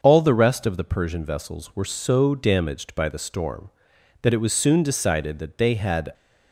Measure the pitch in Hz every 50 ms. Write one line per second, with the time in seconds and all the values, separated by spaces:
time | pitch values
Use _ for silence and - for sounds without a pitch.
0 | - 139 151 165 156 156 123 110 113 117 127 - - 113 92 87 87 _ - 98
1 | 87 82 82 85 78 73 76 73 - - 82 80 80 - _ 98 98 - - -
2 | - - 127 127 139 143 143 131 - 107 95 92 85 76 69 - - - - -
3 | 80 78 76 76 - - - 95 82 73 62 - 98 98 _ _ _ _ _ _
4 | _ _ _ _ - 123 113 110 113 110 - - - 143 156 175 165 143 131 -
5 | - 101 82 78 73 76 76 78 82 73 - - 117 117 120 104 101 101 85 82
6 | 78 - - _ _ _ _ _ _ _